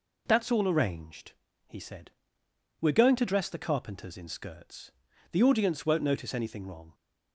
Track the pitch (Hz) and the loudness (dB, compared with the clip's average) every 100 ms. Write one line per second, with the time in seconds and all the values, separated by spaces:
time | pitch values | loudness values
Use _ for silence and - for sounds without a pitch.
0 | _ _ - 226 - 233 196 160 107 82 | _ _ 2 2 4 2 4 2 2 -2
1 | 80 - - _ _ _ _ 101 - 92 | -12 -16 -20 _ _ _ _ -14 -12 -14
2 | 85 _ _ _ _ _ _ _ 160 147 | -16 _ _ _ _ _ _ _ 2 6
3 | 247 262 214 190 - - - 139 - 95 | 6 6 2 0 -2 -8 -2 -2 -2 -10
4 | 92 87 87 - 95 82 - - - _ | -10 -12 -12 -10 -12 -12 -18 -18 -20 _
5 | _ _ _ 175 254 220 196 156 156 160 | _ _ _ 4 4 4 2 0 0 2
6 | 147 139 123 123 113 107 95 82 82 _ | 2 0 -2 -4 -4 -6 -8 -10 -14 _
7 | _ _ _ | _ _ _